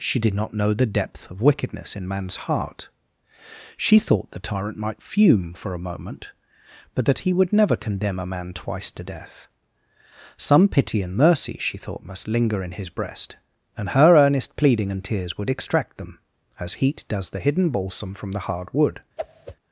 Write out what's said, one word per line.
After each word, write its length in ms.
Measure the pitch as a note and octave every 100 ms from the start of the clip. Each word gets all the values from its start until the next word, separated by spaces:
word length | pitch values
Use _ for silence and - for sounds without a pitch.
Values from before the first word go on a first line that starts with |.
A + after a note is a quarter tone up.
She 160 | - B2
did 160 | G#2+
not 200 | G2 G#2+
know 200 | G#2+ G#2
the 140 | G#2+ B2
depth 420 | G2+ - - -
of 140 | F#2
wickedness 520 | B2 C#3+ - E2+ -
in 120 | G2 F#2
man's 420 | G2 F#2 - -
heart. 400 | C#3 D2 - - _ _ _ _ _ - - - -
She 220 | - G#3+
thought 320 | - G2+ -
the 80 | -
tyrant 380 | - G2+ G2+ G#2+
might 240 | G#2+ -
fume 520 | - - G#3 G#2+ E2+
for 220 | F2 G2+
a 100 | F2+
moment, 460 | F2+ E2+ F2 C3 - _ _ _ _ - _
but 100 | -
that 140 | A#2+ C3
he 140 | F#3
would 200 | F3+ F#3
never 220 | G#3 G3+
condemn 440 | A#2+ - G2 G2+ F#2
a 60 |
man 280 | F#2 F2+ F2+
twice 360 | F#2 - F#2+ -
to 120 | -
death. 440 | F#2 E2 - - - _ _ _ _ _ _ - - -
Some 300 | - D3 G3
pity 360 | C#3+ - G#2+
and 120 | F2+
mercy, 420 | F#2+ D#3 D#3+ - F#2
she 180 | - -
thought, 260 | - F2+
must 240 | F#2 F#2+ -
linger 360 | A#2 A#2 G#2
in 80 | F2+
his 180 | E2+ F2+
breast; 460 | - F#2 - - - _ _ _ -
and 120 | G2
her 280 | C3 D#3+ E3
earnest 380 | C#3 C#3 -
pleading 360 | - D3 A2 G2
and 120 | F#2+
tears 340 | - G#2 F2+ -
would 140 | G#2
extract 460 | C3+ - D#3+ - -
them, 220 | F2+ - _ _ _ -
as 220 | F2+ -
heat 240 | C3+ - -
does 220 | G2+ F#2+
the 100 | F#2+
hidden 300 | B2+ D#3 F3+
balsam 460 | A#2 F#2 - F#2+
from 160 | G2 G2+
the 160 | G2 -
hard 260 | F2+ F#2
wood. 300 | C#3 C3+ - _ - - _ - - _